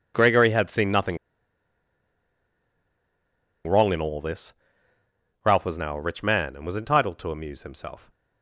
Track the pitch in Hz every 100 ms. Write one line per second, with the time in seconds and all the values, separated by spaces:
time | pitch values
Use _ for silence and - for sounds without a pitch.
0 | _ - 117 117 117 110 98 - 101 101
1 | 95 85 _ _ _ _ _ _ _ _
2 | _ _ _ _ _ _ _ _ _ _
3 | _ _ _ _ _ _ 80 98 107 85
4 | 78 76 78 82 - _ _ _ _ _
5 | _ _ _ _ 110 98 95 82 78 73
6 | 80 - 101 107 71 69 78 101 113 147
7 | 110 82 85 78 78 69 - 67 - -
8 | _ _ _ _